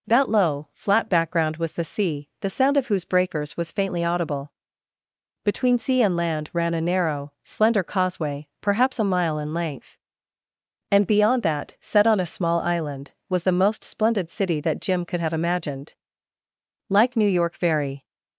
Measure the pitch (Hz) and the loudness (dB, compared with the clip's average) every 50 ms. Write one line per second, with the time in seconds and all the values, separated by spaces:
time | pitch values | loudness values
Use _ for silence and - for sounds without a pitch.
0 | _ - 220 269 277 - 226 214 185 160 143 143 156 _ _ _ - 208 196 226 | _ 2 2 2 2 2 2 2 2 2 0 -4 -8 _ _ _ -2 0 0 0
1 | 226 - 190 170 165 - - 170 160 156 160 156 165 160 - - 165 - - - | 2 2 0 0 0 0 -2 -2 -2 -2 -2 -4 -6 -4 -4 -6 -6 -4 -2 -2
2 | 202 175 151 147 147 _ _ _ - 196 - - 254 277 277 285 240 - 208 190 | -2 -2 -2 -4 -8 _ _ _ -6 -6 0 0 0 2 2 0 0 0 -2 -2
3 | - _ - 185 185 - - 151 151 147 - - 170 - - - 196 196 170 175 | -2 _ 0 0 0 0 -2 -4 -4 -4 -4 -6 -6 -4 -2 -4 -2 -2 -2 -2
4 | 170 170 175 175 170 151 151 139 139 143 _ _ _ _ _ _ _ _ _ _ | -2 0 0 -2 -2 -2 -4 -6 -6 -10 _ _ _ _ _ _ _ _ _ _
5 | _ _ _ _ _ _ _ _ _ 208 202 - - 247 247 233 - - 254 254 | _ _ _ _ _ _ _ _ _ -4 -2 0 2 2 2 2 0 0 2 2
6 | 233 190 180 170 170 170 160 156 151 - - 170 170 170 170 165 160 170 180 190 | 2 2 2 0 0 0 -2 -4 -6 -4 -4 -2 -2 0 0 0 0 0 0 0
7 | 175 160 147 143 143 147 _ _ _ - - - 214 226 226 208 175 - - 196 | 0 0 -2 -4 -6 -10 _ _ _ -16 0 2 2 2 2 0 -2 -2 -2 -2
8 | 185 185 - - 160 147 143 143 151 _ _ _ - 208 202 214 254 269 - - | -2 -2 -2 -4 -4 -4 -4 -6 -10 _ _ _ -2 -2 2 2 0 0 0 -2
9 | 208 196 180 180 175 165 151 151 151 151 156 170 170 160 139 - - - _ _ | 0 0 2 0 0 0 -2 -2 -4 -4 -2 -2 -4 -4 -6 -8 -12 -20 _ _
10 | _ _ _ _ _ _ _ _ _ _ _ _ _ _ _ _ _ _ 202 202 | _ _ _ _ _ _ _ _ _ _ _ _ _ _ _ _ _ _ 2 2
11 | 202 170 214 208 208 220 254 254 220 175 151 147 - - - _ - - - 208 | 4 4 4 4 4 4 2 2 0 -2 -2 -2 -6 -10 -16 _ -16 0 2 4
12 | 208 226 220 196 180 - - - 180 165 170 170 170 175 175 170 160 147 139 135 | 4 4 2 2 0 -4 -4 -2 0 0 0 0 0 -2 -2 -2 -2 -4 -6 -8
13 | 139 - _ _ _ _ 185 180 - 185 180 180 190 208 220 - - - - - | -10 -14 _ _ _ _ -2 0 2 2 2 4 2 2 0 -2 -8 -10 -4 0
14 | 214 233 233 208 175 - - - 196 180 170 151 147 165 151 - - - 185 180 | 0 0 2 0 -2 -4 -4 -4 -2 0 0 0 0 -2 -2 -2 -2 -2 -2 -2
15 | 175 - - 170 170 160 165 160 165 170 180 180 - 156 139 135 143 - _ _ | -2 -2 -4 -2 -2 0 0 0 0 0 -2 -2 -2 -4 -6 -6 -10 -14 _ _
16 | _ _ _ _ _ _ _ _ _ _ _ _ _ _ _ _ _ _ 190 196 | _ _ _ _ _ _ _ _ _ _ _ _ _ _ _ _ _ _ 2 2
17 | 233 254 _ 226 214 202 185 175 170 170 - - 185 170 160 151 143 139 135 139 | 2 2 _ 0 2 2 2 2 0 -2 -2 -2 0 0 0 0 -2 -4 -6 -10
18 | _ _ _ _ _ _ _ | _ _ _ _ _ _ _